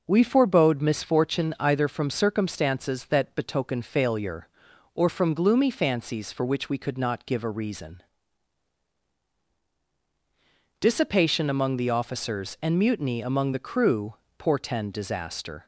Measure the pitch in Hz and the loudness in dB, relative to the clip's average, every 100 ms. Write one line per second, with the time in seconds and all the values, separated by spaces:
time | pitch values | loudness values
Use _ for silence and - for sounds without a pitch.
0 | - 208 240 269 233 175 160 143 151 151 | 4 4 6 4 6 6 6 4 0 0
1 | - 156 160 - 160 - 139 143 147 - | 2 2 2 0 -2 0 0 2 0 -2
2 | 143 - 202 208 190 - 143 131 - 131 | -4 0 0 2 -2 0 -2 0 -4 -6
3 | - 147 135 - - 143 131 123 113 147 | 0 0 0 -6 -2 -4 -2 -4 -2 0
4 | 127 110 101 82 - _ _ - _ - | 0 0 -4 -8 -12 _ _ -20 _ 0
5 | 170 - 170 151 185 240 277 - 147 120 | 0 2 0 2 2 4 2 0 -2 -2
6 | - 113 104 - 127 135 - 139 - 131 | -4 -6 -6 -6 -2 -2 -2 -4 -4 -2
7 | 123 120 - 120 113 107 107 101 80 90 | -4 -4 -4 -4 -2 -4 -6 -8 -12 -16
8 | _ _ _ _ _ _ _ _ _ _ | _ _ _ _ _ _ _ _ _ _
9 | _ _ _ _ _ _ _ _ _ _ | _ _ _ _ _ _ _ _ _ _
10 | _ _ _ _ _ _ _ _ 226 233 | _ _ _ _ _ _ _ _ 0 2
11 | 320 208 165 - 151 139 135 127 123 117 | 2 4 2 2 0 0 0 0 0 0
12 | 120 127 - 104 95 - 160 170 220 240 | -2 -6 -4 -6 -6 -6 -2 2 2 0
13 | 135 120 117 135 139 131 - 254 226 110 | -2 -4 -2 -2 -2 -4 -4 0 2 2
14 | 104 - _ _ - 143 - 117 104 104 | -4 -12 _ _ -2 0 -2 -4 -4 -6
15 | 98 98 82 - - 78 | -6 -6 -6 -10 -12 -14